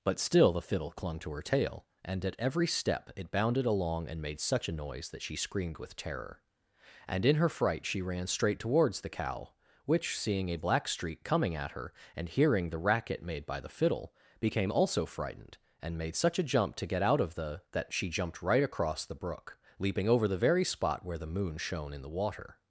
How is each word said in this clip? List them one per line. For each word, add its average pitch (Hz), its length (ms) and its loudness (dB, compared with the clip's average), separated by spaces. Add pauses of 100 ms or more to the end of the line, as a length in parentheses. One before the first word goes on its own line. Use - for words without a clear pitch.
But 95 160 0
still 151 320 8
the 85 120 -2
fiddle 80 280 -2
clung 82 280 -4
to 80 120 -6
her 73 120 -6
tail, - 420 0 (180)
and 95 220 -4
at 95 140 -2
every 147 260 0
step - 500 -2
it 90 160 -8
bounded 120 340 2
along 85 440 0
and 80 120 -6
made 76 180 -6
such - 280 0
a 82 100 -4
noise 71 320 -6
that 73 120 -10
she - 140 -6
screamed 85 420 -4
with - 180 -10
terror. 65 460 -8 (680)
And 95 180 -2
in 143 100 8
her 156 140 4
fright 92 360 0
she 98 160 -2
ran 90 240 -2
straight 104 340 2
towards 127 420 2
the - 80 -8
cow, - 440 -6 (320)
which, - 320 0
seeing 98 320 0
a 85 80 0
black 95 300 0
streak - 360 -4
coming 139 320 2
at 71 160 -4
her, - 220 -10 (220)
and 82 140 -4
hearing 110 400 4
the 80 100 -4
racket 107 420 0
made 80 240 -6
by 71 140 -4
the 67 100 -10
fiddle, 120 440 0 (260)
became 107 320 2
also 139 340 2
frightened - 520 -8 (260)
and 82 140 -4
made 80 180 -4
such - 220 2
a 185 60 0
jump 120 320 2
to - 100 -4
get 90 160 0
out 113 180 4
of 87 140 0
the 78 380 -6
that - 200 -2
she - 160 -2
jumped 85 360 -4
right 110 200 4
across 80 400 -2
the - 120 -8
brook, - 420 -8 (220)
leaping 98 280 2
over 113 200 6
the 95 100 2
very 160 260 4
spot - 400 0
where 85 140 -4
the 78 100 -6
moon 85 300 -2
shone 76 340 -4
in 71 120 -8
the 67 60 -8
water! 92 500 -4 (100)